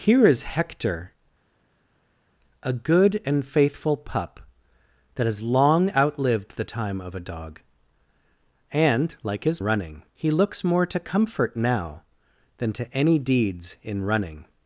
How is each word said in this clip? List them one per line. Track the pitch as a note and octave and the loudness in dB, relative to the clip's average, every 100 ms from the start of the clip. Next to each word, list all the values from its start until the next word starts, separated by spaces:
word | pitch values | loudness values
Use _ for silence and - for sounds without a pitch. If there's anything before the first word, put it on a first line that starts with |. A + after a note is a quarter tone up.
Here | - B3+ | 4 6
is | G#3 B2 | 6 4
Hector, | - - E3 - A2 E2 F2+ _ _ _ _ _ _ _ _ _ _ _ _ _ _ _ | 0 -4 -6 -4 -4 -4 -10 _ _ _ _ _ _ _ _ _ _ _ _ _ _ _
a | B2+ | -6
good | B2 - E3+ G3+ G#3 | -4 2 4 4 2
and | - C#3+ | -2 -2
faithful | C3+ D#3 C#3+ - D3+ D3 | 0 2 2 0 -4 -4
pup, | - G#2+ E2+ - - _ _ _ _ _ _ | -4 -6 -6 -14 -20 _ _ _ _ _ _
that | - A#2 | -4 -2
has | G#2 | -2
long | A2 B2+ C#3+ E3 F#3+ C#3 | 0 2 4 4 2 2
outlived | D3 D3 C3+ A2 G2 - | 0 0 0 0 -4 -8
the | |
time | G#2+ A#2+ G#2 G2 | -8 -6 -6 -6
of | F#2 | -8
a | F2+ | -10
dog; | E2+ E2 D#2+ D#2 _ _ _ _ _ _ _ _ _ _ _ | -10 -12 -12 -16 _ _ _ _ _ _ _ _ _ _ _
and, | D3 D#3+ A#2 D#3+ - | 0 2 2 -2 -4
like | A2 G2+ | -6 -2
his | - E3+ | -2 -2
running, | G2+ G#2+ E2 D#2 _ | -2 -2 -4 -14 _
he | _ D#3 | _ -2
looks | D#3 G3+ - | 2 0 0
more | F3+ F3 | 0 0
to | F3 F3 | 0 -4
comfort | - G3 A3 - A#2 A#2 | -2 -2 0 0 -2 0
now, | A#2 A#2+ E2 D2+ _ _ _ _ _ _ | 0 0 -4 -12 _ _ _ _ _ _
than | A#2 | -6
to | G#2+ A#2+ | -4 -6
any | C3+ D#3 D#3+ | 0 2 2
deeds | B2+ C3 G#2 F2 E2+ - | 2 2 2 -4 -12 -12
in | A2 G2+ | -8 -4
running. | G2 G#2+ F2+ D2+ D2+ _ | -2 -2 -2 -10 -20 _